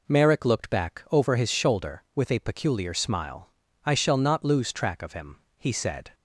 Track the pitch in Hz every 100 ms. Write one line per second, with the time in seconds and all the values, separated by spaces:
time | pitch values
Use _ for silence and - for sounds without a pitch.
0 | - 143 151 151 120 110 - 104 85 -
1 | - 151 135 120 117 - 151 104 80 69
2 | _ - 127 120 - - 160 113 87 85
3 | - 95 76 67 - _ _ _ - 143
4 | - 135 139 160 143 143 117 - 110 87
5 | 82 85 73 73 _ _ 135 117 107 71
6 | - _